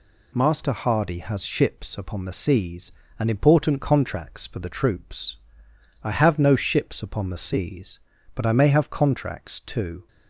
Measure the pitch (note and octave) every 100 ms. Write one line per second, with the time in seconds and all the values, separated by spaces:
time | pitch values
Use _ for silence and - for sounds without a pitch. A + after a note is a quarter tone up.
0 | _ _ _ B2 C#3 E3 - A#2+ B2 A2
1 | F#2+ F2 - G2+ - - B2 - - -
2 | F#2+ G#2 F#2 - - C3 F2+ F2 - -
3 | _ - A2+ G#2 D3 E3 - C#3 - -
4 | - F#2 D2+ - - F#2+ F2 - C3 F2+
5 | - - - - - - - _ _ _
6 | A2 - D#3+ D3+ C#3+ C3+ - D#3 - -
7 | G2+ G#2+ F#2+ F2+ - F2 F2+ F#2+ G2 -
8 | _ _ - - A2 A2+ C#3+ D3 C#3+ -
9 | D3 B2 - E2 - - - B2 F2+ E2+
10 | - _